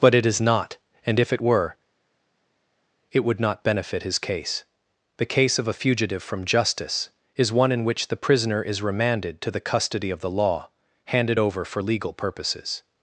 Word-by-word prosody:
But 125 -1 +9
it 120 -1 +5
is 115 -2 +3
not, 115 -3 +2 0.3
and 115 0 +2
if 120 - +3
it 125 -2 0
were, 120 +1 +2 1.4
it 130 - +3
would 115 0 0
not 105 -2 -1
benefit 100 -5 -1
his - - 0
case. - - -3 0.5
The - - -2
case 130 -1 +5
of 130 - -2
a 110 - 0
fugitive 110 -8 0
from 95 -4 -7
justice 115 +4 +1 0.3
is 125 -4 +2
one 130 +3 +4
in 115 -2 -1
which 115 - 0
the - - -5
prisoner 115 -6 +3
is 105 -1 -4
remanded 105 -5 -1
to - - -3
the - - -5
custody 100 - -1
of 90 -3 -5
the 95 - -4
law, 105 +3 0 0.4
handed 115 -2 +2
over 100 -4 +1
for 105 +2 -5
legal 110 +1 -2
purposes. - - -4
115 Hz, 185 wpm, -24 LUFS, 105-120 Hz, 1.4 s, But